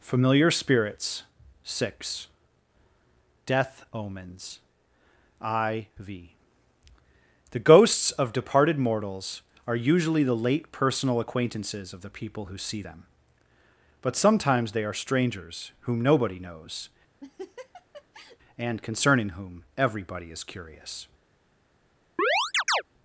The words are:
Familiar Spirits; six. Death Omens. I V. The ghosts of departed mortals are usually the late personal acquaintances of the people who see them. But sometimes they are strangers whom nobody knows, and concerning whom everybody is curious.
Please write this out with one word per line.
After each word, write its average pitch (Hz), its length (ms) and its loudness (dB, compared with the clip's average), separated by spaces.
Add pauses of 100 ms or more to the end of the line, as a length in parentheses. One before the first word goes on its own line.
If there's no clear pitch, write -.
Familiar 135 500 4
Spirits; - 720 -2 (400)
six. - 640 -8 (1160)
Death 131 380 -2 (100)
Omens. 95 640 -12 (800)
I 110 460 -2 (120)
V. 92 340 -16 (1200)
The 123 80 -6
ghosts 170 520 8
of 123 220 -2
departed 143 440 2
mortals 104 640 -4 (260)
are 117 80 -2
usually 156 480 2
the 127 120 2
late 123 380 -2
personal 127 480 0
acquaintances 110 720 -6
of 92 80 -16
the 98 100 -16
people 107 360 -12
who 98 120 -14
see - 240 -10
them. 82 220 -16 (1000)
But 127 160 -2
sometimes 131 560 2
they 110 120 -2
are 107 100 -4
strangers 113 840 -4
whom 117 200 -4
nobody 120 380 2
knows, 85 500 -14 (1700)
and 120 260 -6
concerning 117 480 2
whom 87 320 -14 (140)
everybody 98 500 -4
is 80 180 -14
curious. 80 640 -16 (2000)